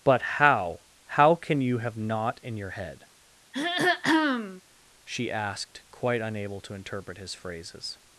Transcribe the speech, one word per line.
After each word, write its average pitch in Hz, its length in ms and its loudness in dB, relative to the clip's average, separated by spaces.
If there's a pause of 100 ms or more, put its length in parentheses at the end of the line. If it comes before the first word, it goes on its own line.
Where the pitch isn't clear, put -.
"But 139 200 6
how? 107 560 4 (260)
How 151 300 6
can 156 260 0
you 123 180 2
have 117 180 -6
not 110 440 -2
in 117 160 -8
your 98 140 -8
head?" 85 340 -10 (2000)
she - 260 -6
asked, 104 520 -6 (100)
quite 120 300 -2
unable 101 400 -6
to - 120 -14
interpret 95 440 -10
his 95 160 -12
phrases. 85 640 -12 (200)